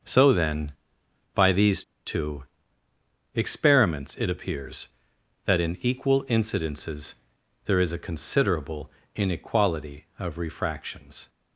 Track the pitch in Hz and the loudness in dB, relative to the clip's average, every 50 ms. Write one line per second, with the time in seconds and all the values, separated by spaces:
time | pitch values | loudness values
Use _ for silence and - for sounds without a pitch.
0 | _ - - 135 139 143 113 90 80 78 76 76 76 73 - _ _ _ _ _ | _ 2 4 6 6 6 6 4 2 0 0 -2 -4 -6 -8 _ _ _ _ _
1 | _ _ _ _ _ _ _ - 95 95 90 95 104 104 95 - - _ _ _ | _ _ _ _ _ _ _ 4 4 4 6 4 4 4 2 0 -4 _ _ _
2 | _ - - 85 76 76 73 71 69 _ _ _ _ _ _ _ _ _ _ _ | _ -6 -4 -4 -4 -4 -6 -8 -12 _ _ _ _ _ _ _ _ _ _ _
3 | _ _ _ _ _ _ _ 117 113 - - - - 151 143 135 113 90 78 71 | _ _ _ _ _ _ _ -4 -2 -2 -4 2 4 4 6 6 4 4 2 -4
4 | 69 - - - 117 90 87 - - 98 78 71 67 65 69 - - - _ _ | -8 -10 -6 -4 -2 -2 -2 -4 -4 -6 -6 -6 -6 -8 -10 -10 -12 -12 _ _
5 | _ _ _ _ _ _ _ _ _ - 95 85 85 82 85 - - 123 127 127 | _ _ _ _ _ _ _ _ _ 0 2 2 2 -2 -4 -2 -2 -2 -2 0
6 | - 135 135 135 135 - 117 113 104 - - 95 80 78 73 - - - 76 73 | 0 0 0 0 0 0 0 0 0 0 -2 -2 -2 -4 -6 -6 -6 -8 -8 -8
7 | 71 - - _ _ _ _ _ _ _ _ _ _ - 98 92 90 82 80 80 | -8 -12 -14 _ _ _ _ _ _ _ _ _ _ 0 2 2 2 0 -2 -6
8 | - - 82 - - - - 143 131 104 87 78 71 76 80 76 69 - _ _ | -6 -6 -6 -4 -4 0 2 2 2 2 0 -2 -2 -6 -8 -8 -8 -12 _ _
9 | _ _ _ - 101 95 87 78 - - - 110 104 95 82 78 73 73 71 73 | _ _ _ -2 -2 -2 -2 -4 -6 0 2 2 2 2 0 -2 -6 -10 -12 -14
10 | _ _ _ - 101 87 76 85 87 80 - - 92 82 78 78 - - - 80 | _ _ _ -8 -8 -6 -4 -6 -6 -8 -4 -4 -4 -4 -4 -6 -10 -12 -12 -12
11 | 69 - - - - _ _ _ _ _ _ | -16 -14 -14 -14 -14 _ _ _ _ _ _